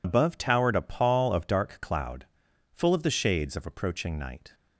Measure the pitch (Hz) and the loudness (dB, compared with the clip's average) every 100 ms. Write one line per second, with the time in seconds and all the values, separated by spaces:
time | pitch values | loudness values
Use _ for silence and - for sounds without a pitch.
0 | 90 120 156 - - 123 123 101 - - | 2 2 2 0 0 2 4 2 -2 0
1 | 123 127 127 92 - 98 101 - - 78 | 2 4 2 0 0 0 0 -8 -6 -4
2 | 64 65 - _ _ _ _ - 175 180 | -4 -10 -16 _ _ _ _ 0 2 2
3 | 151 - 113 87 73 76 85 - 95 85 | 0 0 0 0 -2 -6 -10 -6 -4 -4
4 | 90 78 65 64 - _ _ | -6 -6 -8 -12 -20 _ _